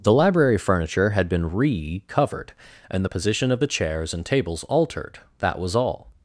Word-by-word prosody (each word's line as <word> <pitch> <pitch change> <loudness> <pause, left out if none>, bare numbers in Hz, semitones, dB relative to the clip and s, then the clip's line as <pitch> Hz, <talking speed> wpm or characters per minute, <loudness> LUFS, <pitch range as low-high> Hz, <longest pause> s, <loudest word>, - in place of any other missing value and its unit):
The 105 - +6
library 155 - +5
furniture 90 +2 +1
had 95 -4 +1
been 85 -3 -1
re 95 - -1
covered - - -1 0.4
and 95 0 -2
the - - 0
position 105 +7 -1
of 125 +2 0
the 145 - +3
chairs 80 - -2
and 85 -1 -7
tables 120 -12 -1
altered, 160 +2 -1 0.2
that - - -1
was 90 0 -4
all. - - -1
95 Hz, 180 wpm, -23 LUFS, 85-125 Hz, 0.4 s, The